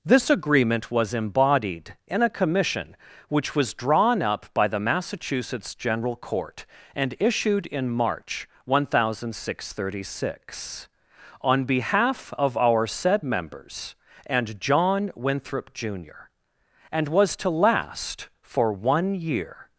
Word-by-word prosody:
This 260 +3 +6
agreement 135 - +3
was 115 -1 0
embodied 110 - +1
in - - +1
a 235 - +5
commission 190 -2 0 0.3
which 150 -1 -1
was 140 -7 +1
drawn 170 - +4
up 105 0 -1
by 105 - +3
the 105 -1 -3
Massachusetts 130 - -3
General 120 +1 -2
Court 120 - -6 0.3
and 135 -2 -1
issued 210 -1 +2
in 135 -3 -3
March, 120 -1 -2 0.2
one 140 +2 +2
thousand 110 0 0
six - - -7
hundred 95 - -4
thirty 100 -2 -6
six, - - -9 0.5
"on 130 0 +3
behalf 200 - +1
of 140 -3 +1
our 115 -2 +4
said 180 - +1
members 110 - -6 0.3
and 115 -5 -1
John 185 - +2
Winthrop, 135 +2 -4
Junior," 100 -9 -9 0.6
and 155 -1 0
was 190 +5 +3
to 185 - -1
last 205 +8 +1
for 115 -5 0
one 145 - +1
year. 165 -6 -5
135 Hz, 130 wpm, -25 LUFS, 115-175 Hz, 0.6 s, This